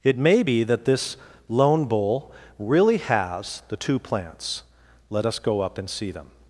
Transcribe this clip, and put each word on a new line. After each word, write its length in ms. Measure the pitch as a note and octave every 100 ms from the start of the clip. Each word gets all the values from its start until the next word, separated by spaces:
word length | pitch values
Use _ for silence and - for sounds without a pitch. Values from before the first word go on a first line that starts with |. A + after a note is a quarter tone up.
It 140 | C3+ B2
may 260 | D3+ A3
be 220 | F3+ A#2
that 220 | A2+ A2+
this 320 | - C3 - - - - -
Lone 360 | A2+ C#3+ D#3
Bull 460 | C3+ A2 G2+ B2+ - - - -
really 400 | G#2 D#3 A3 A3
has 640 | - A2+ F2+ F2+ G2+ - -
the 80 | G#2
two 240 | - C3
plants: 640 | - G#2+ E2+ - - - - _ _ - _
let 160 | G#2
us 140 | A2+ -
go 220 | - G#2
up 160 | F#2+ -
and 120 | F#2+
see 220 | - G2+
them.' 200 | E2 C2+ _